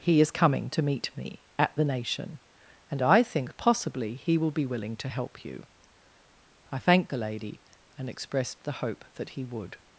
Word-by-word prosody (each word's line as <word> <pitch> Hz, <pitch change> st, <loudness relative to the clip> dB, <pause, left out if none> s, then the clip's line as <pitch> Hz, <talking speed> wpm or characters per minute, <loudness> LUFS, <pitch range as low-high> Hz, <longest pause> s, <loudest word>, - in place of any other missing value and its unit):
He 170 Hz, -3 st, +6 dB
is 155 Hz, -1 st, +6 dB
coming 155 Hz, -6 st, +3 dB
to 155 Hz, -, +1 dB
meet 140 Hz, -4 st, -1 dB
me -, -, -10 dB, 0.2 s
at -, -, +3 dB
the 155 Hz, +1 st, +3 dB
nation, 130 Hz, -4 st, -3 dB, 0.5 s
and 140 Hz, -2 st, -2 dB
I 190 Hz, -, +9 dB
think 155 Hz, -, -3 dB
possibly 130 Hz, -, +1 dB
he 165 Hz, +5 st, +1 dB
will 160 Hz, -1 st, +2 dB
be 150 Hz, -1 st, -1 dB
willing 115 Hz, -3 st, -5 dB
to 135 Hz, -, -6 dB
help 130 Hz, -1 st, -6 dB
you." -, -, -11 dB, 1.1 s
I 135 Hz, -, -2 dB
thanked 180 Hz, +5 st, +5 dB
the 135 Hz, -, -3 dB
lady, 110 Hz, -1 st, -6 dB, 0.4 s
and 130 Hz, -, -6 dB
expressed 130 Hz, 0 st, -4 dB
the -, -, -5 dB
hope -, -, -5 dB
that -, -, -7 dB
he 135 Hz, -, -5 dB
would. 115 Hz, -7 st, -9 dB
135 Hz, 185 wpm, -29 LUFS, 125-160 Hz, 1.1 s, I